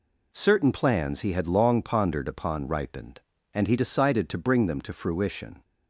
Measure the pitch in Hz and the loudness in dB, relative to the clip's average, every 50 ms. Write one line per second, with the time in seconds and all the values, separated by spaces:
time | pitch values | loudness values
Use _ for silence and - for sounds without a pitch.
0 | _ _ _ _ _ _ _ - - 196 208 202 165 131 113 - - 139 117 87 | _ _ _ _ _ _ _ 0 4 4 4 6 4 2 2 2 2 2 2 2
1 | 76 71 71 - - 104 87 92 85 82 87 101 113 120 120 113 - - - 110 | 0 -2 -4 -4 -4 -2 -2 -2 -2 2 2 4 4 4 4 2 0 0 0 0
2 | 101 90 78 73 67 71 71 - - 87 78 76 69 67 78 76 69 - - 65 | 2 0 0 -2 -4 -6 -8 -6 -4 -4 -4 -4 -4 -4 -4 -4 -4 -6 -10 -14
3 | 57 60 64 - _ _ _ _ _ _ _ 104 101 90 120 117 127 - - - | -14 -14 -18 -20 _ _ _ _ _ _ _ -2 2 2 2 0 0 -2 0 0
4 | 143 143 135 113 87 - - 87 - 127 127 123 110 87 76 69 - - 90 - | 2 2 2 0 -2 -2 -6 -4 0 2 2 4 2 2 0 -4 -6 -8 -12 -6
5 | - 95 82 87 101 95 - - - 55 - - _ _ _ _ _ | -4 -4 -2 0 -2 -2 -4 -8 -12 -14 -16 -20 _ _ _ _ _